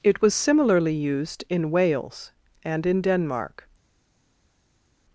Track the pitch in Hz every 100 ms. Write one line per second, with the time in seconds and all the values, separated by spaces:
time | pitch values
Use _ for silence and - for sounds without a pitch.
0 | 208 196 214 - - 294 262 180 165 156
1 | 143 139 156 - - 175 160 170 185 139
2 | - - - _ _ _ 160 160 170 190
3 | 185 185 160 123 85 - _ _ _ _
4 | _ _ _ _ _ _ _ _ _ _
5 | _